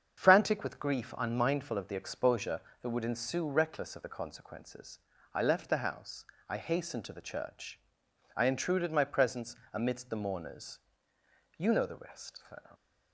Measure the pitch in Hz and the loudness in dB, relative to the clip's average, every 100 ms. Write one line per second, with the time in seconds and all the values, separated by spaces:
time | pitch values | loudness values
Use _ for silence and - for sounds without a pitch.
0 | _ - - 196 - 208 127 - 143 135 | _ 4 10 10 8 -2 -2 -4 -2 0
1 | 110 - 117 120 123 143 143 104 95 95 | -2 -4 -2 2 2 2 -2 -4 -2 -6
2 | - - 127 117 92 82 - - 123 117 | -6 2 4 4 0 -4 -6 -8 -4 -2
3 | 113 113 - 175 156 139 160 - 90 - | -2 -4 -4 -4 0 2 0 -2 -10 -8
4 | - - 80 - - 98 - - - - | -12 -8 -8 -8 -16 -16 -16 -20 -20 -20
5 | _ _ _ - 120 175 - 143 117 73 | _ _ _ 0 2 0 0 -2 -2 -4
6 | - - - _ - 107 - 170 165 120 | -14 -16 -18 _ -8 -8 -2 -2 -2 -8
7 | - 85 - 82 - - - - _ _ | -8 -12 -8 -6 -8 -10 -16 -16 _ _
8 | _ _ _ - 123 127 - 185 170 156 | _ _ _ 0 2 2 0 0 2 0
9 | 139 - 127 123 117 - - 104 120 120 | 2 4 2 2 -8 -12 -10 -2 -2 -2
10 | - 110 98 92 80 62 - - _ _ | -6 -4 -2 -4 -6 -12 -14 -16 _ _
11 | _ _ _ _ _ - 190 190 101 - | _ _ _ _ _ -4 2 2 0 -6
12 | - - - - - - - - _ _ | -14 -16 -16 -18 -18 -18 -18 -20 _ _
13 | _ | _